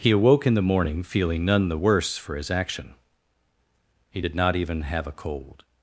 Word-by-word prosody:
He 120 Hz, -, +4 dB
awoke 125 Hz, +7 st, +6 dB
in 120 Hz, -, +4 dB
the 105 Hz, -, +2 dB
morning 90 Hz, -3 st, 0 dB
feeling 85 Hz, -3 st, -2 dB
none 100 Hz, -1 st, +3 dB
the 80 Hz, -, -3 dB
worse 95 Hz, 0 st, +2 dB
for 70 Hz, -, -9 dB
his 75 Hz, +3 st, -7 dB
action. 90 Hz, 0 st, -4 dB, 1.2 s
He 95 Hz, -, -7 dB
did 85 Hz, -2 st, -4 dB
not 90 Hz, +1 st, +1 dB
even 85 Hz, -3 st, -3 dB
have 80 Hz, +1 st, -5 dB
a 70 Hz, -, -9 dB
cold. 70 Hz, -4 st, -11 dB
90 Hz, 195 wpm, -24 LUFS, 80-100 Hz, 1.2 s, awoke